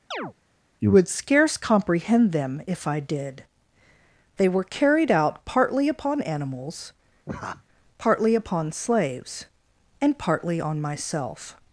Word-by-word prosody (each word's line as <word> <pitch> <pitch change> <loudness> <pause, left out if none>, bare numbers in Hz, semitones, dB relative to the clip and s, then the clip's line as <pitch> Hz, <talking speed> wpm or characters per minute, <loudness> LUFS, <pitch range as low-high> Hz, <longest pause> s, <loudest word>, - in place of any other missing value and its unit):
You - - +2
would 190 -2 +7
scarce 300 +2 +3
comprehend 210 +1 +3
them 140 -2 -3
if 180 -4 -6
I 150 +1 -1
did. 140 -2 -8 0.9
They 195 -1 +4
were 190 +1 0
carried 295 +8 +3
out 150 -1 +1
partly 260 +3 +1
upon 290 -2 -2
animals, 145 - -7 1.1
partly 220 0 +2
upon 170 -8 -2
slaves, 170 - -3 0.6
and 285 0 +2
partly 165 +1 -2
on 155 -1 -4
myself. 145 -1 -6
180 Hz, 115 wpm, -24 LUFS, 150-235 Hz, 1.1 s, would